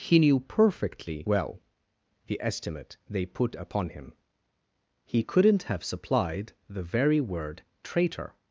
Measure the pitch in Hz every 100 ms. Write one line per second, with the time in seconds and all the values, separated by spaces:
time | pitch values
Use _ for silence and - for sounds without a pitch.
0 | - 165 151 135 - - 220 - 92 -
1 | - 78 101 101 65 - _ _ _ _
2 | _ _ _ 104 113 - - 76 65 -
3 | _ 101 90 - 123 78 87 104 87 80
4 | 67 _ _ _ _ _ _ _ _ _
5 | _ 117 - - 208 202 - 92 - 90
6 | - 127 87 85 110 _ _ 98 85 113
7 | 147 156 117 85 76 78 _ _ - 170
8 | 180 - - _ _